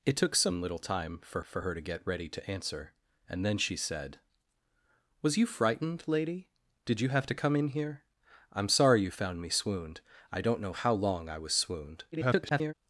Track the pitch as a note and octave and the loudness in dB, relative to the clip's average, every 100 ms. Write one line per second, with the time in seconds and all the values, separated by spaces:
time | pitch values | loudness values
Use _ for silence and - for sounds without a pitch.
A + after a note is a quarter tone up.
0 | - C3+ F3+ - G2+ F2 F2 E2+ - F#2+ | 0 2 2 4 2 0 -2 -4 -2 -2
1 | E2 E2 - F#2 E2 F#2 F2+ E2 D#2+ E2+ | -2 -8 -8 -8 -6 -4 -4 -4 -6 -6
2 | - F2+ E2 - - G2 - D2+ C#2+ _ | -4 -4 -6 -8 -6 -6 -6 -8 -12 _
3 | _ _ _ F2+ G#2 G#2 - E2+ - D2+ | _ _ _ -2 0 0 -2 -2 -4 -6
4 | C#2+ - _ _ _ _ _ _ _ _ | -8 -12 _ _ _ _ _ _ _ _
5 | _ _ D3+ D3+ A#3 - A2 A#2 D#3+ E3 | _ _ 0 2 0 4 2 2 -2 -4
6 | - D#3 D#3+ F3+ - _ _ _ - A2 | 0 0 0 -6 -10 _ _ _ -2 0
7 | C3 C#3 - A#2+ D3 D3 D3 C#3 D3+ C#3+ | 2 0 0 -2 2 2 0 -2 -4 -8
8 | _ _ _ - _ - G2+ - C#3 A#2 | _ _ _ -20 _ -4 0 6 8 8
9 | F#2+ - F#2+ F2 E2+ - G#2 G2 D#2+ D#2+ | 4 -2 -4 -4 -2 -2 0 -4 -6 -14
10 | _ - _ F#2+ G#2+ A#2 G2 - A#2+ G#2+ | _ -20 _ -2 0 0 -2 0 2 2
11 | G2+ F2+ D#2+ D#2 D#2+ - - E2+ D2 D#2+ | 2 0 -4 -8 -2 -2 -2 -6 -8 -14
12 | - D#3+ C3 F#3+ - C#3+ D3+ D#3 | -10 -2 2 2 2 0 0 -4